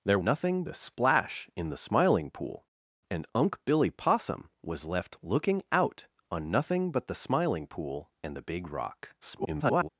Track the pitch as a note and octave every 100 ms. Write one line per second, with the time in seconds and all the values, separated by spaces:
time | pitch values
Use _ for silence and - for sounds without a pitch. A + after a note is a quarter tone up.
0 | G2 G2+ F#2 D3 F3+ F#3 E3+ - - -
1 | B2 C#3+ F2+ - - - E2 C#2+ - G#2+
2 | F#3 G2+ D2 - C#2+ - _ _ _ _
3 | _ E2 D2+ A2 F3+ - - D#3 G#2 -
4 | - A3 - - - _ E2+ D#2+ D#2 F2+
5 | - - E2 A2 - F#3+ - F3 E3+ -
6 | - _ _ E2+ D#2 G#2+ D3+ F3+ F#3 C3
7 | - A#2+ - C3+ E3+ F2 D2 - D2 C#2+
8 | - _ D#2 C#2+ C#2 E2+ E2+ D2 G#1+ -
9 | - _ - - - D#2+ D3+ - -